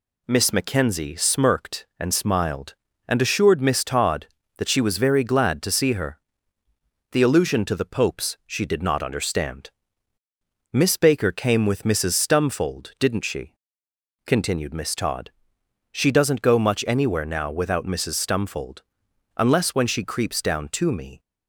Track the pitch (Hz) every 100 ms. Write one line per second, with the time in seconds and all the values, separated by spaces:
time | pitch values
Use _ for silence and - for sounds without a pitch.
0 | _ _ - 123 - 101 - 135 127 85
1 | 73 78 - - 135 85 - - _ _
2 | 87 - 107 92 82 69 69 _ _ _
3 | - 123 123 - 202 175 131 123 - 127
4 | 104 76 - _ _ - - 135 110 92
5 | 131 139 120 131 113 76 101 - 135 107
6 | 73 - _ _ _ _ _ _ _ _
7 | _ 127 123 160 180 127 98 95 95 -
8 | 110 - - - _ - 92 78 87 73
9 | 67 71 - 92 73 67 - _ _ _
10 | _ _ _ _ _ _ _ 120 185 -
11 | 160 151 101 - 127 113 104 98 110 107
12 | 92 - - 151 147 - 76 69 - _
13 | 131 110 - 69 62 _ _ _ _ _
14 | _ _ - 120 95 85 73 78 73 -
15 | 82 64 62 _ _ _ _ _ _ -
16 | 143 135 143 135 127 117 107 101 - 123
17 | 139 82 76 80 73 80 90 87 82 90
18 | - 78 - 98 101 78 65 - _ _
19 | _ _ _ - 117 160 170 135 120 -
20 | 101 - 113 - 98 78 73 - 170 95
21 | 67 - _ _